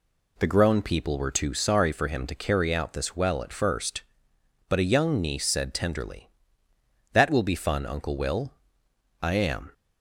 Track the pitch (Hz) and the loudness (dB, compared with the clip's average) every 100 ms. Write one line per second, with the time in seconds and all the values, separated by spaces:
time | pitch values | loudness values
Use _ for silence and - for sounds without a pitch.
0 | _ _ _ _ 85 95 107 107 - 85 | _ _ _ _ 2 6 6 4 0 -2
1 | 76 69 67 - 73 64 - 104 85 73 | -2 -2 -2 -2 -4 -2 2 4 2 0
2 | 73 71 65 76 - 98 82 82 76 73 | -4 -4 -6 -8 0 0 2 0 -2 -6
3 | - 87 92 73 - - 104 62 - - | -8 -2 0 0 -6 -2 -2 -2 -6 -10
4 | _ _ _ _ _ _ _ 92 92 131 | _ _ _ _ _ _ _ 0 2 2
5 | 165 131 80 71 - - 67 - 87 76 | 2 0 0 -2 -2 -2 -4 -4 -4 -4
6 | 53 50 - _ _ _ _ _ _ _ | -8 -12 -18 _ _ _ _ _ _ _
7 | _ 107 147 139 101 85 - 73 65 73 | _ 2 4 4 2 0 0 -2 -2 -6
8 | - 69 67 90 139 _ _ _ _ _ | -4 -2 -2 -2 -4 _ _ _ _ _
9 | _ _ 85 98 92 58 - _ _ _ | _ _ -2 0 0 -2 -8 _ _ _